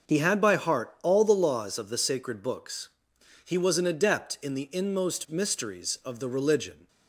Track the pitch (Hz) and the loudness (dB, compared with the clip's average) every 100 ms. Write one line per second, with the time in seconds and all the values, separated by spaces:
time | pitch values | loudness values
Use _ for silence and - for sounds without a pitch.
0 | - 147 165 202 208 180 165 139 110 _ | 2 2 2 4 4 4 2 0 -2 _
1 | 170 202 214 202 165 120 104 107 101 117 | 2 4 6 4 4 0 -4 -8 -6 -4
2 | - 135 127 107 113 95 - - - _ | -2 -2 -4 -6 -6 -6 -10 -14 -14 _
3 | _ _ _ - - 180 185 165 180 156 | _ _ _ -20 -4 0 2 2 0 2
4 | 208 156 - - 143 135 139 185 196 190 | 2 2 -4 -10 -6 -6 -6 -4 -2 -2
5 | 185 - - 160 202 - 113 92 85 - | -2 -4 -6 -4 -4 -4 -6 -8 -8 -8
6 | 127 120 127 131 143 151 - - _ _ | -10 -8 -6 -2 0 0 -2 -14 _ _